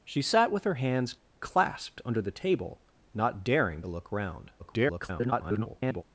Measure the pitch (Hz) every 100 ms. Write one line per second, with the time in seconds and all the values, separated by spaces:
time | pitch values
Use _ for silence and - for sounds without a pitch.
0 | - 143 135 226 233 202 202 131 131 127
1 | 123 - _ _ - - - - - -
2 | 123 113 98 - 190 170 87 - _ _
3 | _ 104 117 107 98 147 104 78 90 85
4 | - 104 98 76 - _ - 113 139 165
5 | - 90 123 117 82 104 - - 127 110
6 | -